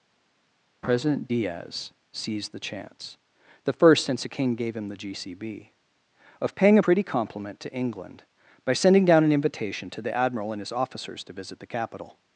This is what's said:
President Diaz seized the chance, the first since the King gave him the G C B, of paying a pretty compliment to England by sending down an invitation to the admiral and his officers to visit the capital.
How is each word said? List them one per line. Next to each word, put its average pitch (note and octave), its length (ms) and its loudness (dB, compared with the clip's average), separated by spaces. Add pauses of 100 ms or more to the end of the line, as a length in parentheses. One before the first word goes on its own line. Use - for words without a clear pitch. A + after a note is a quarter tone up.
(840)
President C3 460 0
Diaz F#2+ 640 -6 (180)
seized G#2+ 420 -8
the G#2+ 60 -14
chance, - 580 -12 (500)
the C3+ 60 0
first D#3+ 320 6
since - 200 -4
the - 40 -8
King B2+ 280 -2
gave A2+ 200 -6
him G#2 120 -8
the G2+ 80 -8
G G2 180 -10
C F#2 180 -12
B, G2+ 380 -12 (720)
of - 160 -4
paying G#3 200 8
a G#3 60 8
pretty F#3 260 4
compliment G#2 580 -6
to - 120 -12
England G2+ 520 -8 (380)
by B2+ 120 0
sending F#3+ 280 6
down E3 220 6
an D3+ 80 4
invitation B2+ 560 -2
to - 140 -12
the A2 120 -6
admiral A#2+ 380 -2
and G#2 80 -8
his G2 100 -10
officers - 520 -8
to - 100 -16
visit F#2+ 280 -14
the G2+ 60 -16
capital. G2 500 -8 (180)